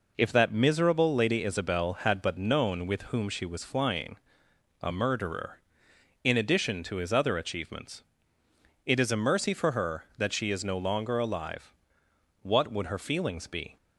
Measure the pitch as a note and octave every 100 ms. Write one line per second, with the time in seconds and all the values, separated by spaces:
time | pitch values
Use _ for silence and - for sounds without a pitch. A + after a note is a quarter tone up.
0 | _ - A2+ A#2+ A2+ G#2+ C3+ D#3 E3+ D#3+
1 | D#3+ C3 A2+ A2+ G2 G2 F2+ F2 E2+ F#2
2 | A2 G2 G2 F2 G2+ D3+ A2+ F2 F2+ G2
3 | - A#2+ G2+ - F2+ E2+ - C3 C3+ F2
4 | - - _ _ _ _ _ _ E2+ F2
5 | B2 B2+ F2 - - - _ _ _ _
6 | _ _ B2+ A#2+ A2 F#3 - F#2 D#2+ G2
7 | F2 A2+ C#3+ F2 - E2+ D#2+ D#2 - -
8 | _ _ _ _ _ _ _ _ - B2+
9 | A#2+ A2 A2+ G3 - F#3+ E3 A#2 E2+ D#2+
10 | - - G#2 - G#2+ F#2+ G2 F#2 F#2 G#2+
11 | A2 A#2+ A#2 F2+ D#2+ G1+ - _ _ _
12 | _ _ _ _ F2+ A2+ D3 G#2 F#2 G2
13 | - D#3+ D#3 E2+ - E2+ - _ _